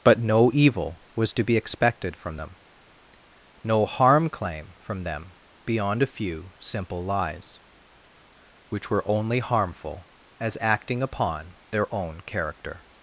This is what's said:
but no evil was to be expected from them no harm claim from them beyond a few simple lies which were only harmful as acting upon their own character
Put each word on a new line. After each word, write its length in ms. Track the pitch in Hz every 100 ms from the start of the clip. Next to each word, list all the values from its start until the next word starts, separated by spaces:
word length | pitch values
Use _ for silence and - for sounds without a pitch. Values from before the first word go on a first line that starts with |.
but 160 | - 113
no 320 | 113 110 123
evil 480 | 139 143 104 76 82 -
was 180 | - 110
to 100 | -
be 140 | 107 113
expected 580 | - - 120 - 90
from 220 | - 85
them 200 | 78 78 90 - - - - - - _ - - -
no 220 | 110 110
harm 440 | 101 - 127 147 160
claim 460 | - 92 78 82 -
from 240 | - 95
them 300 | 87 76 87 - - -
beyond 360 | - 113 101 110
a 60 | 131
few 440 | - 101 80 92 -
simple 440 | - 107 92 87
lies 560 | 92 98 85 80 - - - - - - - - - - - - -
which 200 | 104 -
were 180 | 101 -
only 320 | 107 110 123
harmful 680 | - 117 92 85 76 76 - - - -
as 180 | 113 -
acting 420 | 113 107 - 123
upon 500 | 131 - 104 78 85 - -
their 220 | 107 104
own 280 | 110 85 82
character 580 | - 101 80 - 73 76 - -